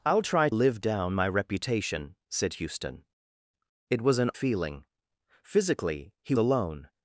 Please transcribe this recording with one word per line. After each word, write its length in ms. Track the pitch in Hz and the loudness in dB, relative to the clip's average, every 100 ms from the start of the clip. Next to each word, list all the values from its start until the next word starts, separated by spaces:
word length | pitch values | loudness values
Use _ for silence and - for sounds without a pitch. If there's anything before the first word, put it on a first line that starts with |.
"I'll 180 | 151 202 | 2 2
try 280 | 208 170 151 | 2 2 4
live 280 | 113 131 110 | 4 2 2
down 340 | 110 104 90 | -2 0 0
my 140 | 95 95 | 0 2
reputation," 880 | 95 - 95 - 113 - 80 73 - _ | 0 -2 -6 -2 -2 -2 -6 -8 -16 _
said 240 | - 95 | -4 -4
Houston. 500 | - 80 - 73 65 _ _ _ _ _ _ _ _ _ | -4 -8 -6 -10 -10 _ _ _ _ _ _ _ _ _
It 120 | 123 | 0
was 180 | 123 120 | 2 2
an 100 | 123 | 0
feeling. 540 | - 135 104 78 71 - _ _ _ _ _ | 0 -2 0 -2 -6 -16 _ _ _ _ _
Physically, 680 | - 202 190 143 87 76 85 _ | 0 0 2 -2 -2 -4 -10 _
he 100 | - 127 | -2 2
alone. 520 | 117 131 87 76 73 _ | 4 2 -2 -6 -14 _